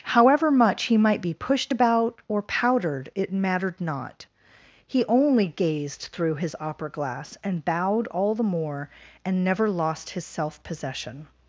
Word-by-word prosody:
However 275 +6 +6
much 235 -7 +5
he 230 -2 +4
might 215 -1 +4
be 175 -2 -3
pushed 270 - -1
about, 230 -2 +3
or 210 -1 -1
powdered, 200 - 0
it 195 -1 -3
mattered 190 -1 -1
not; 155 -6 -7 0.6
he 255 -3 +2
only 245 -3 +4
gazed 150 -4 -3
through 165 -2 -1
his 160 0 -5
opera 155 0 -7
glass, 140 -5 -7
and 180 -7 -4
bowed 190 +7 0
all 200 +1 0
the 230 - -3
more, 155 -8 -3 0.4
and 185 0 0
never 190 +4 +2
lost 160 -4 -3
his 180 -2 -7
self 155 -1 -6
possession. 150 -1 -8
185 Hz, 155 wpm, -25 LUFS, 155-230 Hz, 0.6 s, However